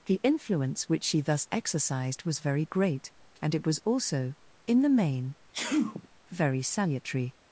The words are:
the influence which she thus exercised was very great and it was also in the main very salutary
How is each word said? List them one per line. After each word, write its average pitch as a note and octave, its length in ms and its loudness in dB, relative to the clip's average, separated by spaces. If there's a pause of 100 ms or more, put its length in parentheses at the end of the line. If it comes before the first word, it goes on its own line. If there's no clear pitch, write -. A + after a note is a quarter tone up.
the F#3+ 180 2
influence G3 640 0
which D#3+ 140 2
she - 180 2
thus D3 300 0
exercised C3+ 720 -2
was D#3+ 160 -2
very D3 260 0
great F3+ 460 -2 (280)
and D#3 140 0
it D#3+ 140 0
was D#3 180 0
also D3 480 -2 (320)
in A#3 160 4
the C#4+ 80 4
main C#3+ 460 2 (920)
very C#3 360 0
salutary C3+ 720 -2 (160)